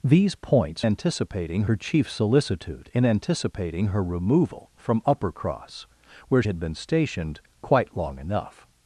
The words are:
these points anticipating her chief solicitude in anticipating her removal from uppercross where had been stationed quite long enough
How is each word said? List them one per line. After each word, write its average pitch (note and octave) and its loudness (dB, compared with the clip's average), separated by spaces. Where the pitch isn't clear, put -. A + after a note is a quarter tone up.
these F3 6
points E2+ 0
anticipating G#2 -2
her G#2+ 2
chief - -2
solicitude G#2+ -2
in B2 2
anticipating G#2 0
her G2 0
removal F#2 0
from A2+ -2
uppercross - -4
where B2+ 4
had F#2 -2
been D#2+ -4
stationed F2+ -4
quite - 2
long D2 -6
enough F2+ -6